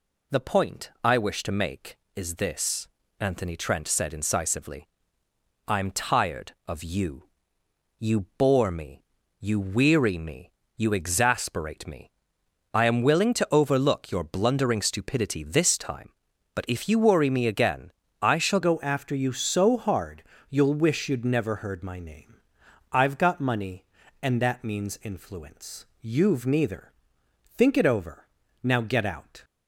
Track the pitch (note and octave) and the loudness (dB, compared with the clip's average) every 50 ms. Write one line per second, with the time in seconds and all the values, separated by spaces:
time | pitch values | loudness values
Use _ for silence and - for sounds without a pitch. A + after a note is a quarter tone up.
0 | _ _ _ _ _ _ C#3 C3 - - - G3 D#3+ F#2 F2+ - - - _ _ | _ _ _ _ _ _ -4 -4 -4 2 2 2 2 0 -6 -14 -18 -18 _ _
1 | - A#2 B2 B2 G#2 G2+ - - - - G2 G2+ G2 D2 C2+ - _ - - _ | 2 4 4 4 2 -2 -4 -4 -6 -4 -2 -2 -2 -2 -4 -10 _ -20 -20 _
2 | _ _ _ G2+ F#2 E2 E2 - G2+ F2 D2+ - - - - - - _ _ _ | _ _ _ -10 -8 -8 -4 -4 -4 -4 -4 -4 -4 -4 -4 -6 -8 _ _ _
3 | _ _ _ _ A2 G2 F2 - F#2 F2 E2+ - - - G#2 D#2+ D#2 - - - | _ _ _ _ -4 -4 -4 -4 -6 -8 -6 -6 -2 -2 -2 -2 -2 -4 -2 -2
4 | E2+ D2+ D#2 D2+ D2+ - - F2+ D#2+ - - D#2+ - - C#2+ C#2+ - _ _ _ | -2 -4 -4 -6 -4 -2 -2 -2 -2 -2 -4 -6 -6 -12 -14 -14 -16 _ _ _
5 | _ _ _ _ _ _ _ _ _ _ _ _ _ - G#2+ G2+ F#2+ F#2+ - - | _ _ _ _ _ _ _ _ _ _ _ _ _ -2 -2 -2 -2 -4 -6 -6
6 | - - D3 B2 G#2+ F2 C#2+ B1+ - - - _ _ - E2+ D2+ E2+ E2 F2 G2+ | -4 0 0 2 2 0 -4 -10 -14 -16 -20 _ _ -10 -10 -8 -8 -6 -2 -2
7 | G2 E2 C2+ B1+ - _ _ _ _ _ _ _ _ _ _ _ _ _ _ _ | -2 -2 -6 -10 -18 _ _ _ _ _ _ _ _ _ _ _ _ _ _ _
8 | A2+ A2 A2 G#2+ F#2+ _ _ _ C#3 C3+ C#3 C3 A2+ F#2+ E2+ E2 D#2 C2+ C2+ - | -2 0 0 0 -2 _ _ _ 4 4 6 4 4 2 -2 -6 -8 -12 -16 -20
9 | _ _ _ _ _ _ _ _ - G2+ G#2+ G#2 G2 F#2+ F#2+ A#2 C3+ D3+ D#3+ D#3 | _ _ _ _ _ _ _ _ -4 -2 -2 0 -2 -2 0 2 4 4 4 4
10 | B2+ G#2+ F#2 E2 D#2+ D#2+ C#2 B1+ - _ _ _ _ _ _ - A2 A2 G#2 G2 | 4 2 0 -2 -8 -10 -12 -14 -18 _ _ _ _ _ _ -2 0 0 0 0
11 | E2 F2 F2 G#2 A#2+ B2 B2 - - - - F#2 D#2 D#2 D2 _ - - D2 A#1+ | -2 -2 0 2 4 2 2 0 -4 -8 -6 -6 -8 -8 -10 _ -12 -14 -12 -14
12 | - _ _ _ _ _ _ _ _ _ _ _ _ _ - A2 A#2 A#2 A#2+ A#2+ | -18 _ _ _ _ _ _ _ _ _ _ _ _ _ 0 2 2 4 2 2
13 | A#2+ C#3 D3+ E3+ G#3 A#3+ A#3 - G#3 - - D3+ D3+ C3+ C#3 C3 C3+ D3 A#2+ - | 2 2 4 4 2 2 2 0 0 4 4 4 4 4 2 4 4 2 2 0
14 | - - - F2+ E2 D#2+ - F#2 G2+ A#2+ C#3 C#3 C#3 A#2+ A#2 G#2 - - - G#2 | -4 -6 -4 -4 -4 -4 -2 0 2 2 2 2 2 2 0 0 0 -2 -4 -4
15 | F#2 - - - G#2 - - D#2 D2+ D2+ D#2+ D#3+ F3 - - - - - D2 C2+ | -6 -4 -2 -2 -2 -2 -4 -8 -8 0 0 2 2 2 0 0 -4 -10 -10 -12
16 | - - _ _ _ _ _ _ _ _ _ G#2 - - B2 A#2 - - G#3+ A3+ | -14 -20 _ _ _ _ _ _ _ _ _ -8 -4 -4 -4 -4 0 0 2 4
17 | A3 A3+ G3 E3 D3 C3+ C3 B2+ A#2+ A2+ G2+ - A#2+ G2+ D2+ C2 C2 E2+ _ _ | 6 6 6 6 4 2 2 2 0 0 2 2 0 0 0 -4 -12 -20 _ _
18 | _ _ _ _ - A2 C#3 E3 - - - G3 F3 F3 E3 D#3+ - C#3+ C#3 C3+ | _ _ _ _ 2 2 2 2 2 0 0 2 2 2 2 2 0 -4 -4 -4
19 | - - D3 C3+ C3 C3 B2 - - - - F3+ F#3 A3 B3+ A3 - A3 F3 A2 | -4 -6 -4 -2 -2 -2 -2 -4 -6 -2 2 4 4 4 4 2 0 0 0 0
20 | E2+ D2+ D#2 D#2 - _ - - _ _ C3+ C#3 C#3+ C#3 D3 D3 E3 D#3+ C#3+ - | -2 -4 -12 -20 -20 _ -20 -20 _ _ 2 2 4 4 4 2 2 2 2 0
21 | - - C#3 A#2+ A2+ B2 B2 A#2+ G#2 A2 G#2+ G2+ - G2+ G2 F2+ F#2+ F#2+ F2+ F2+ | -2 -4 -4 -2 0 0 0 0 0 -2 -6 -4 -6 -8 -8 -8 -8 -10 -10 -12
22 | E2+ E2 D#2 D#2 - _ - _ _ _ _ _ _ - - _ _ _ - B2+ | -12 -14 -16 -20 -20 _ -20 _ _ _ _ _ _ -20 -20 _ _ _ 2 4
23 | C3 C#3 C#3 - F3+ F3 F3+ - C#3+ C3 A#2 G#2 G2 F#2+ F#2 F#2 _ _ _ _ | 4 4 2 2 0 0 2 0 -2 -2 0 -2 -4 -6 -10 -12 _ _ _ _
24 | _ - _ _ - C3+ B2 A#2 A#2+ B2 A#2+ - - A2 G#2 G#2 G2+ G2+ - - | _ -20 _ _ -2 0 0 2 2 0 0 -2 -6 -6 -4 -4 -4 -6 -8 -8
25 | - A2 G2 F2+ - - G2+ F2 D2+ - - _ - - - - - _ _ _ | -10 -10 -10 -10 -12 -14 -14 -12 -12 -14 -20 _ -18 -16 -16 -18 -20 _ _ _
26 | - A2+ A2+ C#3 F#3 G#3+ E3 B2 B2 B2+ C#3 D#3+ D3+ G#2+ F#2+ - - _ _ _ | -12 -4 0 2 4 4 2 2 0 0 2 2 0 0 -4 -10 -14 _ _ _
27 | _ _ _ _ _ _ _ _ _ _ _ - A3+ C#4 C4 C#4+ G3+ C#3+ A#2+ G#2 | _ _ _ _ _ _ _ _ _ _ _ 4 4 4 4 4 4 4 2 2
28 | E2+ E2+ - - _ _ _ _ _ _ _ _ - B2 B2+ B2 A2+ G2+ B2+ A#2+ | -2 -8 -14 -16 _ _ _ _ _ _ _ _ 0 0 0 0 0 0 0 0
29 | G#2 G2+ E2 C2+ - _ _ - - _ _ _ _ | 0 -2 -6 -6 -14 _ _ -20 -20 _ _ _ _